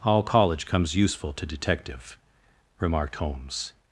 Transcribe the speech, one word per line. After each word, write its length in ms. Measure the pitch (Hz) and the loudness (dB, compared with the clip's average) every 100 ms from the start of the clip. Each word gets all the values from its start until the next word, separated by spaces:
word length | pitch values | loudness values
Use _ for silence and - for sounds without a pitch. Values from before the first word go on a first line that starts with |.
"All 200 | 113 107 | 4 4
college 420 | 104 117 95 80 | 6 4 4 2
comes 300 | - 92 82 | 0 0 2
useful 380 | 92 101 - 78 | 2 0 0 -8
to 120 | 73 | -8
detective," 720 | 76 76 - 80 - 64 - - _ _ _ _ _ _ | -10 -6 -2 -2 -4 -14 -18 -20 _ _ _ _ _ _
remarked 380 | 87 80 73 - | 0 0 -2 -6
Holmes. 580 | 76 67 67 - - _ _ | -6 -6 -10 -10 -12 _ _